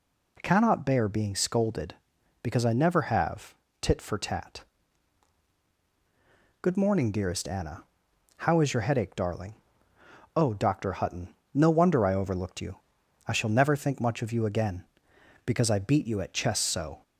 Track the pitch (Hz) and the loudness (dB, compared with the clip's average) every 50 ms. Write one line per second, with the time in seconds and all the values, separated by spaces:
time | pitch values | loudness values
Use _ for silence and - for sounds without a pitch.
0 | _ _ _ _ _ _ _ - - - 170 208 233 226 208 - 147 139 135 127 | _ _ _ _ _ _ _ -12 0 2 2 4 4 2 2 2 2 2 2 2
1 | 110 101 101 107 107 101 98 - - - - 120 113 113 107 - 78 87 - _ | 2 0 0 -2 -4 -2 -2 -4 -4 0 2 0 0 0 -2 -6 -8 -8 -12 _
2 | _ _ _ _ _ _ _ _ - 123 - 123 117 117 113 117 151 175 175 170 | _ _ _ _ _ _ _ _ -8 -2 0 2 2 2 2 4 2 4 2 2
3 | 123 - 120 98 80 - 98 - - - _ _ _ _ _ _ - - 151 - | 0 2 2 2 2 0 -4 -10 -16 -20 _ _ _ _ _ _ 0 0 0 0
4 | - - 110 98 - - 98 87 - - _ - - _ _ _ _ _ _ _ | 0 -6 -6 -6 -4 -4 -6 -6 -6 -12 _ -20 -20 _ _ _ _ _ _ _
5 | _ _ _ _ _ _ _ _ _ _ _ _ _ _ _ _ _ _ _ _ | _ _ _ _ _ _ _ _ _ _ _ _ _ _ _ _ _ _ _ _
6 | _ _ _ _ _ _ _ _ _ _ _ _ - 185 180 196 196 202 202 180 | _ _ _ _ _ _ _ _ _ _ _ _ -2 0 0 2 2 2 2 2
7 | 127 110 98 107 98 90 90 - - 67 90 95 82 78 - - - _ _ _ | 2 0 0 0 -2 -2 -2 -4 -6 -4 -6 -6 -6 -8 -10 -14 -16 _ _ _
8 | _ _ _ _ _ _ _ - - 160 170 165 151 135 - 120 101 131 143 127 | _ _ _ _ _ _ _ -4 0 2 4 4 2 2 0 -2 0 0 0 0
9 | 101 - - - 95 90 85 - 90 101 110 _ _ _ _ _ _ _ _ _ | 0 -4 -4 -4 -4 -4 -4 -6 -12 -14 -14 _ _ _ _ _ _ _ _ _
10 | - - - - - _ _ 165 165 131 107 98 117 104 98 - - 98 87 - | -20 -20 -20 -20 -20 _ _ 0 0 0 0 2 0 0 0 0 -4 -4 -2 -2
11 | 107 - - 87 87 - - _ _ _ - 139 156 165 160 160 175 185 165 127 | -4 -4 -4 -8 -12 -14 -16 _ _ _ 2 4 4 4 6 6 4 4 4 4
12 | 101 95 95 98 98 95 95 90 92 - _ - 90 87 87 - _ _ _ _ | 4 4 2 0 0 -2 -4 -4 -4 -8 _ -10 -10 -10 -12 -14 _ _ _ _
13 | _ _ _ _ _ - 107 - - 110 107 120 139 147 147 139 - 143 131 - | _ _ _ _ _ -4 -4 -2 -2 2 4 4 4 4 2 0 0 -4 -4 0
14 | 120 120 107 - 120 110 117 117 110 107 104 113 110 104 92 90 - _ _ _ | -2 -2 -2 -2 -6 -4 -2 -2 -2 0 0 0 -2 -2 -4 -8 -12 _ _ _
15 | _ _ _ _ _ - _ _ _ - 113 - 123 110 107 101 95 - 143 151 | _ _ _ _ _ -20 _ _ _ -2 0 0 2 2 2 0 2 2 2 2
16 | - 117 110 98 87 - - - - 127 104 - - - - 92 82 71 69 - | 2 0 -4 -4 -6 -6 -6 -2 -2 -2 -2 0 -2 -2 -4 -4 -6 -8 -12 -16
17 | _ _ _ | _ _ _